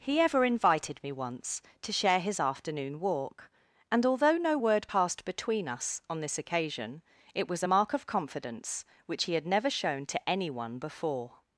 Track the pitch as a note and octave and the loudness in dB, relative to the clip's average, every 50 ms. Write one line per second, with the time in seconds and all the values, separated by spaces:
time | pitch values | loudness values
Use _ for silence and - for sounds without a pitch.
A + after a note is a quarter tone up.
0 | - - C#4+ D#4 E4 D#4+ - C4+ B3+ B3 A#3+ A3+ - F3+ D#3+ D#3 - - C#3+ - | -2 0 4 4 4 6 6 4 4 4 2 4 6 6 6 6 2 -6 -10 -8
1 | - C#3+ C#3 B2+ C3 A#2+ B2 - - - - - _ - _ _ - - G3+ - | -8 -8 -6 -6 -6 -6 -6 -8 -8 -8 -8 -8 _ -18 _ _ -8 -4 -4 2
2 | - G3 F3+ F#3 E3+ G3+ G3+ - D3+ C3+ C3+ - - E3 D3+ D3 C3+ C#3 C#3+ D3+ | 4 4 4 4 2 0 0 0 0 0 0 -2 -6 -6 -4 -4 -4 -6 -6 -4
3 | F3 G3+ F3 C#3 C3+ - - - - - _ _ _ _ _ _ _ _ A3+ A#3+ | -2 -2 -2 -2 -4 -6 -10 -16 -20 -20 _ _ _ _ _ _ _ _ 2 4
4 | A#3+ B3+ C4 A#3+ D4 D4+ D#4+ E4+ E4+ D#4+ D4+ D4 A3+ A3 G#3+ G#3 - - - G3 | 4 4 4 6 4 4 4 4 2 2 2 2 4 4 4 2 2 2 2 2
5 | F3+ F3 - - - - F#3 - - - A3 G#3+ F3+ C#3 A#2+ B2 - - - - | 2 2 0 -6 -8 -8 -8 -6 -2 -2 -2 -2 -2 -4 -6 -6 -6 -8 -8 -8
6 | _ - E3 D#3+ D#3 D3 - - D3+ - F3 E3+ D#3+ D3+ C#3+ - A2+ A2 C3 D#3+ | _ -8 -6 -6 -4 -4 -6 -6 -4 -2 -2 -2 -2 -2 -4 -6 -8 -8 -8 -12
7 | _ _ _ _ _ - _ - - - F3 E3+ - F3+ F#3 G3 G#3 - - C4+ | _ _ _ _ _ -8 _ -4 -2 -2 -2 -2 2 4 4 4 4 2 -2 -4
8 | - - - G3 D#3+ C3+ - C#3+ - B2 A2+ G#2+ - - - - - _ _ _ | -4 -2 -2 -2 -2 -2 -8 -8 -6 -6 -10 -8 -8 -10 -10 -10 -12 _ _ _
9 | _ - E3 - - - E3+ D#3+ C#3+ F3 F#3+ G#3+ A#3 C#4+ C4 - - E3 C#3+ C3+ | _ -8 -4 -4 -2 0 0 -2 0 2 0 2 2 0 -2 0 -2 -2 -2 -2
10 | C#3+ - - - _ - F3+ G3 F#3 D#3+ C3 A#2+ A#2 A2+ A#2 B2+ D3+ D#3 - - | -6 -6 -6 -4 _ 0 0 0 -2 -4 -4 -6 -6 -6 -6 -8 -8 -10 -8 -4
11 | - D#3+ C#3+ B2+ A#2+ B2 - - _ _ _ | -4 -2 -2 -4 -6 -10 -14 -20 _ _ _